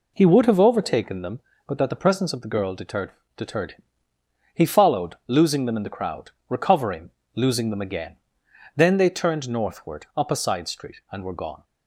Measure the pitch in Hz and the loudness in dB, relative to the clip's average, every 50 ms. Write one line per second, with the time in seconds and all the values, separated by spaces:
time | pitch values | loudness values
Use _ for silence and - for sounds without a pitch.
0 | _ _ _ - 196 170 170 240 247 247 208 180 196 233 240 226 - - - 117 | _ _ _ 4 6 8 8 6 6 6 4 6 4 4 4 2 -2 0 -2 -2
1 | 101 - 98 92 90 87 110 135 _ _ _ _ _ - 135 - 139 127 143 - | -2 -4 -10 -8 -8 -10 -10 -12 _ _ _ _ _ -12 -4 -2 -2 -2 -2 0
2 | - 180 190 190 190 160 - 127 - 110 110 107 98 95 95 - 90 - - 101 | 2 2 2 2 -4 -6 -6 -8 -8 -4 -4 -2 -2 -2 -6 -10 -12 -8 -6 -6
3 | 95 87 _ _ _ _ _ - 113 - - 110 90 82 - _ _ _ _ _ | -6 -6 _ _ _ _ _ -12 -12 -8 -6 -8 -8 -8 -12 _ _ _ _ _
4 | _ _ _ _ _ _ _ _ _ _ _ - 170 - - 208 208 175 127 95 | _ _ _ _ _ _ _ _ _ _ _ 0 0 4 6 6 6 6 4 0
5 | 87 82 - _ _ - 120 151 165 156 143 139 131 120 113 110 101 104 - - | -4 -8 -10 _ _ 0 2 4 4 4 2 -2 -2 -2 -4 -4 -6 -8 -8 -8
6 | 98 82 78 - - - _ _ _ _ 123 120 - - 190 151 123 104 90 78 | -8 -8 -8 -10 -16 -20 _ _ _ _ -8 -4 2 2 2 2 2 -4 -6 -8
7 | 85 - _ _ _ _ _ 110 123 131 123 120 113 110 107 98 101 95 101 85 | -10 -18 _ _ _ _ _ -2 0 0 0 -2 -4 -4 -4 -6 -6 -8 -8 -8
8 | 82 82 - _ _ _ _ _ _ _ _ _ - - _ 139 160 180 190 196 | -10 -10 -14 _ _ _ _ _ _ _ _ _ -20 -12 _ 2 2 4 4 2
9 | 190 175 185 - - 170 160 156 135 123 120 117 107 92 - - _ - 78 76 | 2 0 0 0 -2 -2 -2 -2 -6 -6 -4 -4 -4 -4 -6 -10 _ -14 -14 -14
10 | - _ _ 151 143 - 151 - - 117 98 87 85 - - - - 85 - - | -16 _ _ -6 -4 -2 -4 -4 -2 -4 -4 -4 -6 -12 -12 -12 -14 -18 -18 -20
11 | _ _ - 101 92 92 90 - 85 80 69 - _ _ _ _ _ | _ _ -14 -12 -10 -10 -10 -8 -10 -12 -12 -14 _ _ _ _ _